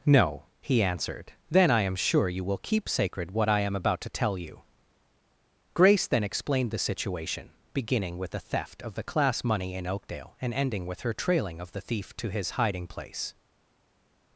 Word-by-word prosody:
"No!" 145 -3 +6 0.2
he 125 -5 +3
answered. 90 -6 -2 0.2
"Then 185 +1 +8
I 115 -3 +5
am 95 -2 0
sure 95 - +3
you 90 +1 -3
will 100 +1 -1
keep 220 - -1
sacred 90 -2 -1
what 110 +1 +1
I 105 -1 +5
am 100 -1 0
about 95 - 0
to - - -6
tell 100 -3 -1
you." 85 -3 -10 1.1
Grace 190 +2 +7
then 120 -6 +2
explained 125 +3 0
the 110 - -3
situation, 90 -4 -3 0.2
beginning 110 -9 -1
with 95 0 -6
the - - -5
theft - - -5
of - - -8
the - - -4
class - - +1
money 95 -6 -1
in 95 -1 -5
Oakdale 95 +1 -6
and 125 -2 -2
ending 125 -10 -1
with 90 0 -7
her 120 -2 -2
trailing 110 - 0
of 90 -1 -10
the 100 - -5
thief 105 0 -5
to 115 - -4
his 100 -2 -2
hiding 95 -7 0
place. - - -7
100 Hz, 190 wpm, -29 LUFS, 90-120 Hz, 1.1 s, Then